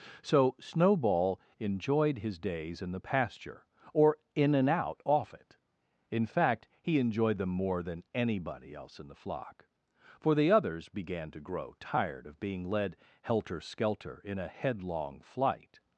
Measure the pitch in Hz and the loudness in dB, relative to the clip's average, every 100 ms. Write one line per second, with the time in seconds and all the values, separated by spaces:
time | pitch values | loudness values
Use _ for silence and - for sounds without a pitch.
0 | - - - 147 131 - - 160 180 202 | -20 -18 2 6 6 2 -6 2 4 4
1 | 113 87 92 92 _ _ 107 98 - 143 | 4 4 2 0 _ _ -4 -2 0 2
2 | 151 127 110 87 101 82 80 85 90 92 | 2 0 -6 -4 -6 -4 -6 -6 -6 -8
3 | - 135 113 - - - _ _ - 156 | -2 0 0 -4 -16 -16 _ _ -4 4
4 | 151 151 _ - 147 143 135 170 76 - | 6 4 _ 2 4 6 4 2 -2 -6
5 | - 147 113 - _ _ _ _ _ _ | 0 0 0 -16 _ _ _ _ _ _
6 | _ 113 113 - 156 113 - _ - 151 | _ -2 0 2 2 0 -6 _ 0 2
7 | 120 107 110 101 92 90 95 90 85 85 | 2 2 2 2 -2 0 0 -2 -4 -8
8 | - 123 120 104 80 65 65 73 64 - | -6 -2 -2 -2 -4 -10 -12 -16 -14 -16
9 | 71 69 98 78 - - _ _ _ _ | -18 -12 -8 -8 -10 -18 _ _ _ _
10 | - - 156 151 151 214 110 82 - 104 | -20 -2 0 2 4 4 2 -6 -8 -10
11 | 85 87 78 78 73 87 64 - - 147 | -6 -6 -8 -12 -8 -8 -8 -14 -4 -2
12 | 92 67 67 76 101 92 90 104 98 85 | -2 -6 -14 -8 -6 -4 -2 -2 -2 -6
13 | _ _ - 113 - 82 - - 113 101 | _ _ -2 -2 -2 -10 -10 -2 -2 -2
14 | 80 64 101 98 87 - 139 107 90 80 | -10 -14 -8 -8 -8 -4 -4 -4 -4 -4
15 | 71 69 - - 117 67 _ - _ | -6 -10 -12 -2 -2 -2 _ -20 _